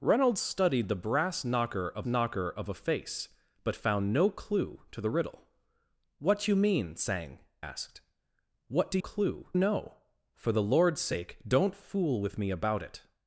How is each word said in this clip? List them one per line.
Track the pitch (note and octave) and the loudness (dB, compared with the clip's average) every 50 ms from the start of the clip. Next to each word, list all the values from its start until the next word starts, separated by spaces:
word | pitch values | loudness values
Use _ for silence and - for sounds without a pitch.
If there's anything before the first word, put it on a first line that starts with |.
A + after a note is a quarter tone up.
| - | 4
Reynolds | C3+ G3+ C4 C#4 B3+ A3 - | 4 4 4 4 2 2 0
studied | - - - - F#3+ F3 C#3 B2 A2 F#2+ | -4 -6 0 2 2 2 4 2 0 0
the | G#2 | -2
brass | F2+ F2 G#2+ B2 D3 E3 F#3 E3+ - - | -2 -2 -2 0 0 0 -2 -4 -4 -2
knocker | A#2+ B2 A#2+ A#2+ A#2 - G2 F2+ | -2 0 0 -2 -2 -2 -4 -4
of | F2 - G#2 F#2+ | -2 -4 -4 -2
knocker | A#2+ B2 B2 A#2+ A#2 - G2 F2+ F2 | 0 0 0 0 0 -2 -2 -4 -4
of | - G#2 G2 | -4 -6 -6
a | F#2+ G2 | -6 -6
face, | - - - D#3 G#2 - - - - - - _ _ _ _ _ _ _ | -4 -2 -2 -2 -2 -4 -8 -10 -10 -10 -12 _ _ _ _ _ _ _
but | A2+ G#2 | -4 -4
found | - - A2 G#2 G2+ G2+ G2+ G#2+ | -2 -2 0 0 2 2 2 2
no | C#3 F3+ G#3 | 4 2 2
clue | - - - - G#3 G3+ - - - - - - | 2 -4 -6 -2 0 0 0 -2 -6 -14 -18 -14
to | - - | -10 -4
the | G2+ G#2+ | -2 0
riddle. | B2 E3 D#3+ - - - _ _ _ _ _ _ _ _ _ _ _ _ _ _ _ _ | 0 0 -2 -4 -8 -14 _ _ _ _ _ _ _ _ _ _ _ _ _ _ _ _
"What | C3+ F3 G#3 G3+ - | 2 2 2 2 2
you | G#3+ G3+ | 2 4
mean, | F#3+ G3+ G#3+ G3+ C#3+ F#2+ E2 D#2+ | 4 4 4 4 2 0 -2 -6
Tsang?" | - - - G2 F2+ E2 C#2 C2+ - - _ _ _ | -6 -4 -2 -2 -2 -4 -8 -12 -18 -20 _ _ _
asked. | - D2 C2+ - - - _ - _ _ _ _ _ _ _ _ _ _ _ _ _ _ | -12 -12 -10 -10 -12 -14 _ -20 _ _ _ _ _ _ _ _ _ _ _ _ _ _
"What | B2+ D3+ - - | 0 0 0 2
do | - | 0
clue | F#3+ - - - G#3+ G#3 D#3 - D#3+ - - - | -2 -2 -2 -2 0 0 0 0 -4 -12 -2 0
know? | F3+ F#3 G#3 G#3 D3 - - - _ _ _ _ _ _ _ _ | 2 2 2 0 -2 -4 -8 -18 _ _ _ _ _ _ _ _
For | _ - A#2 | _ -2 0
the | G#2 A2 | 2 2
Lord's | G#2 G#2 B2 D#3 F3+ F3 D#3 - | 2 4 4 4 4 4 2 -2
sake | - - - F2 F2 - - - - G#2+ | -4 -4 -4 -4 -6 -8 -14 -16 -2 2
don't | B2+ C3+ F#3 G3+ - | 4 4 4 4 0
fool | - - - - G3 F3+ D3+ B2+ G#2+ | -6 -16 -4 -2 0 2 2 2 0
with | G2+ G2 - - | 0 -2 -2 -2
me | G2+ G2 | -2 -2
about | F#2 E2+ F2+ G#2+ A2 G2+ | -2 0 0 0 0 -2
it!" | F2 - - - _ _ _ _ _ | -4 -8 -14 -18 _ _ _ _ _